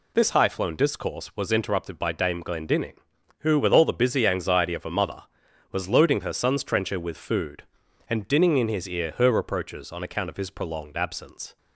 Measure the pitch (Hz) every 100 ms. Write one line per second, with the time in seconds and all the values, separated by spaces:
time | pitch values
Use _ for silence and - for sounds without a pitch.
0 | _ - 233 151 113 - 95 80 147 -
1 | 92 76 - - 95 110 107 98 - 87
2 | 85 82 90 87 85 82 80 160 - -
3 | _ _ _ _ 156 151 107 123 139 82
4 | 127 131 104 92 87 90 87 82 82 90
5 | 92 - - _ _ _ _ 95 92 123
6 | 160 113 87 82 123 139 - 110 95 95
7 | 85 82 - 110 78 71 - _ _ _
8 | _ 117 95 147 175 143 113 104 90 87
9 | 82 - 123 110 - 95 85 78 67 87
10 | 90 - 90 80 95 - 87 80 76 82
11 | 87 - 69 - - _ _